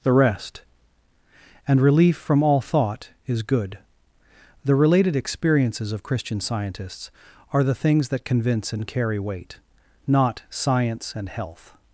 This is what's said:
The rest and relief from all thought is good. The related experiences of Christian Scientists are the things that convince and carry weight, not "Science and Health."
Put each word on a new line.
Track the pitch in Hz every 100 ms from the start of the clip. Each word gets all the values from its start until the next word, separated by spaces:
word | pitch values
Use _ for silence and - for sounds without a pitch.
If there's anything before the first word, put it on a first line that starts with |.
The | 135
rest | 127 131 101 - - _ _ _ _ _ _ _ _ - _ -
and | 135
relief | 139 147 175 160
from | - 143
all | 151 143
thought | - 156 110 107 - _ -
is | 120
good. | 107 131 98 98 _ _ _ _ _ _ _ _
The | 135
related | 139 151 175 190
experiences | 139 - - 165 151 123 - 107
of | 107
Christian | - 127 - 104
Scientists | - 110 101 95 92 - - _ - - _
are | 139
the | 135
things | 123 160 151 135
that | 131
convince | - 123 117 113 -
and | 107 110
carry | 131 113 104
weight, | 101 92 - - _ _ _ _ -
not | 139 127 - _
"Science | - - 127 120 113 - 110
and | 98
Health." | - 90 80 - _ _